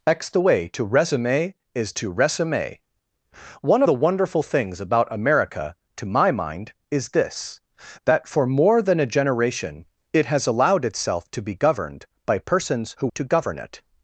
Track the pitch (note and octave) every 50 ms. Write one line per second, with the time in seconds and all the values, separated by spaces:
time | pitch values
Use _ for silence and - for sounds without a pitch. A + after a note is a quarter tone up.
0 | _ D#3 D#3+ D#3+ - - - F#3 F3 F#3+ C3+ F#2+ E2+ E2+ - - A#2 G2+ A2+ C#3
1 | E3+ E3 D3 B2 A#2 A#2+ C3 D3 E3 G3 - _ _ _ _ B2+ A2 G2+ - -
2 | A#2 G2 F2 G2+ C3 D3+ - - E3+ D#3+ D3+ G#2+ D2 - - _ _ _ _ _
3 | _ _ _ _ _ _ _ - - - - - - C#3 G3 B3+ C#4 G#3 C#3+ A#2+
4 | C3+ E3+ F#3+ F#3 F#3+ E3+ - E3 C#3+ - - C#3+ A2+ F#2+ F2+ E2+ F#2+ F2 A#2 A#2+
5 | A#2 - A2+ G#2+ G#2+ C#3 D#3 C3+ G2 - - F2+ D2+ D2+ - _ _ _ _ -
6 | G#2 F#2+ G2+ C3 F3 G3 C#3+ G2+ E2 D2+ D#2 F2 G#2 - _ _ _ _ D3 C#3+
7 | A#2 - - E3 - - - - - - - - _ _ _ _ - - - -
8 | _ - D3 D3+ - - - D#3 C3 B2+ C3+ C#3 D#3 G3 A3+ A#3 G3+ F#3+ F3+ E3
9 | D3 A#2 - C#3+ C#3 C#3+ B2+ A#2 A#2+ B2 A#2+ - - E2+ D2 D#2 - _ _ _
10 | _ _ - D#3+ D3 A#2 D3+ C#3 - C3 A#2 A2+ C3 E3 G3 F3 B2 A2+ - -
11 | - - F#2 E2+ - _ - B2 G#2 G#2+ G2 - - D#3 D3+ G#2+ E2+ D2 C#2+ C2+
12 | - _ _ _ _ - A2 F#2+ _ - F3 F#3 - - D3 A#2 A2+ - - -
13 | C#3 B2 _ - C#3 C3 E3 E3 - G2+ E2 C2+ G#1+ - - - _ _ _ _